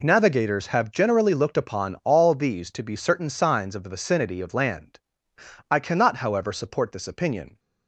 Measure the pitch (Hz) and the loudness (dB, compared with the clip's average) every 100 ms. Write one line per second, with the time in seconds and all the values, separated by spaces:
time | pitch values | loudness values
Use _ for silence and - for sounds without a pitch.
0 | 147 208 214 131 110 101 - 123 110 - | 4 4 4 2 0 -2 0 -2 -2 0
1 | 214 233 214 147 147 - - 104 98 92 | 2 4 2 2 0 0 -2 -4 -4 -4
2 | - 156 170 143 143 90 87 - 107 107 | 2 6 6 4 -2 -4 -8 -10 -8 -4
3 | - 175 160 - 165 123 98 101 90 92 | -2 0 -2 0 0 0 -2 -10 -10 -12
4 | - 175 107 90 87 123 135 80 78 - | -2 0 0 -4 -4 -2 -2 -4 -12 -20
5 | _ _ _ _ - - _ 151 - 175 | _ _ _ _ -20 -20 _ -2 0 2
6 | 233 123 120 101 95 - - - 113 92 | 2 2 -2 -2 -4 -8 -6 -4 -4 -4
7 | - - 175 104 64 _ _ _ | -12 -4 -4 -4 -10 _ _ _